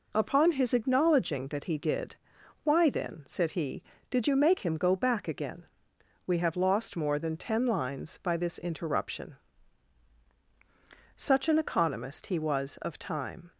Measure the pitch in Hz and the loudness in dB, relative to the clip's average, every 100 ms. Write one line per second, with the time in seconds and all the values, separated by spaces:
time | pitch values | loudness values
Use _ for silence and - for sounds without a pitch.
0 | _ 214 214 277 330 277 254 240 240 254 | _ 0 2 4 4 4 2 2 2 2
1 | 320 302 - 135 135 143 - 151 156 135 | 4 4 2 -4 -4 -6 -4 -2 0 -2
2 | - - _ _ - _ - 320 330 135 | -4 -12 _ _ -20 _ 0 4 4 2
3 | - - 143 - 165 185 143 135 _ - | -4 -10 -10 -2 -2 0 -2 -4 _ -20
4 | _ 247 233 269 285 370 175 160 180 185 | _ 0 2 4 4 2 0 0 2 2
5 | 254 226 - 143 135 - - _ _ _ | 0 0 -4 -4 -6 -8 -16 _ _ _
6 | _ _ - 170 170 175 185 202 - 175 | _ _ -2 0 0 2 2 2 0 -2
7 | 151 147 160 160 - 220 254 190 127 139 | 0 0 -2 -4 -2 0 2 0 -2 -4
8 | 151 - 180 170 175 - 175 160 160 117 | -10 -6 -2 0 -2 -2 -6 -4 0 0
9 | - - 143 139 _ _ - _ _ _ | -2 -8 -10 -14 _ _ -20 _ _ _
10 | _ _ _ _ _ _ _ _ _ - | _ _ _ _ _ _ _ _ _ -20
11 | - - - 269 - 311 311 214 165 113 | -20 -10 2 2 4 2 2 0 0 0
12 | 127 - - 170 156 139 139 - 170 - | -6 -10 -4 -2 0 0 -2 -6 -8 -8
13 | - 156 120 76 170 | -6 -4 -4 -8 -16